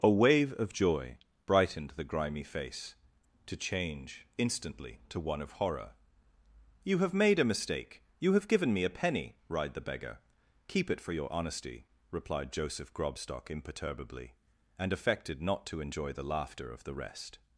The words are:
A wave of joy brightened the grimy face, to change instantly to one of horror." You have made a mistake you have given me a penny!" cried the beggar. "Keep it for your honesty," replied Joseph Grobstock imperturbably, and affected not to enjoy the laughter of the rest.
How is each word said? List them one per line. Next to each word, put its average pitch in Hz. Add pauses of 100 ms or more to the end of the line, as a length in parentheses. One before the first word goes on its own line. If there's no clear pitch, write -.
A 110
wave 135
of 110
joy 69 (280)
brightened 90
the 80
grimy 76
face, - (500)
to -
change 78 (100)
instantly 78 (100)
to 90
one 76
of -
horror." 71 (920)
You 190
have 180
made 208
a 151
mistake 85 (180)
you 185
have 202
given 180
me 92
a 90
penny!" 101 (140)
cried 76
the 69
beggar. 64 (500)
"Keep 190
it -
for -
your 78
honesty," 71 (260)
replied 73
Joseph 76
Grobstock 69
imperturbably, 67 (420)
and 95
affected 87
not 95
to 80
enjoy 71
the 69
laughter 69
of 60
the 69
rest. - (180)